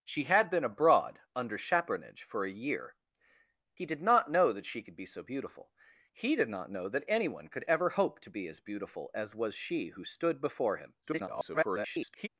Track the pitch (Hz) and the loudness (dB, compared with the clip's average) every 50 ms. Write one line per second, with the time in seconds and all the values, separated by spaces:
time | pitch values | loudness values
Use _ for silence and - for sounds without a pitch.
0 | _ - - 156 139 139 185 208 220 170 185 170 139 117 104 - 151 165 143 95 | _ -6 -4 -4 2 4 6 6 6 4 2 0 0 0 0 4 8 8 8 8
1 | - 57 - - - _ _ 127 123 117 104 98 - - 175 170 175 - 104 87 | 6 2 -10 -14 -20 _ _ -4 -4 -2 -4 -6 0 2 2 2 2 2 -2 -2
2 | 78 110 101 - - - - 107 98 98 95 104 120 147 123 65 64 - - _ | -4 -10 -18 -18 -16 -6 -2 -2 -2 -2 -4 -4 -2 -2 -2 -2 -4 -10 -16 _
3 | _ _ _ _ _ _ _ _ _ _ _ _ _ _ _ - 180 147 156 143 | _ _ _ _ _ _ _ _ _ _ _ _ _ _ _ -10 -6 -6 -6 -2
4 | 165 220 240 233 - 147 151 180 180 135 104 101 98 - - 117 101 - 85 82 | 4 6 6 6 4 4 4 6 6 6 4 0 -6 -6 -8 -8 -10 -10 -12 -12
5 | 95 - - 95 87 92 127 139 107 87 - - - _ _ _ - - - _ | -12 -10 -10 -12 -8 -6 -6 -6 -6 -8 -12 -16 -20 _ _ _ -20 -20 -20 _
6 | _ _ _ - - 247 320 269 143 113 104 92 90 - 98 95 90 98 110 139 | _ _ _ -4 -2 0 2 2 2 0 0 -6 -6 -6 -6 -4 -4 -2 -2 -2
7 | - - 214 226 214 151 95 73 78 - - 135 - - 165 156 180 175 - - | 0 0 0 2 2 0 -4 -6 -12 -8 -8 -6 0 2 2 2 2 0 2 2
8 | 196 - - - - 107 90 107 92 82 78 - _ 104 104 104 - - - 87 | 2 2 0 -6 -18 -8 -6 -6 -6 -6 -8 -10 _ -8 -6 -6 -6 -6 -8 -10
9 | 73 - - 107 107 104 101 107 113 107 101 - - - 175 151 95 80 - 98 | -10 -6 -4 -6 -6 -4 -2 -2 -2 -2 -2 -4 -4 -2 -2 -2 -2 -4 -8 -10
10 | 87 - - - 170 165 160 135 143 139 - - 135 107 92 78 73 60 _ _ | -10 -10 -6 0 0 0 0 0 -2 -4 -2 2 2 2 2 0 -4 -16 _ _
11 | _ - 156 - 98 90 78 - - - 82 156 - 104 92 - - - - 170 | _ -6 -4 -4 -4 -4 -4 -6 -6 -2 0 0 2 2 2 0 -2 -2 -2 -4
12 | - - - - - 214 _ | -4 -6 -8 -10 -10 -10 _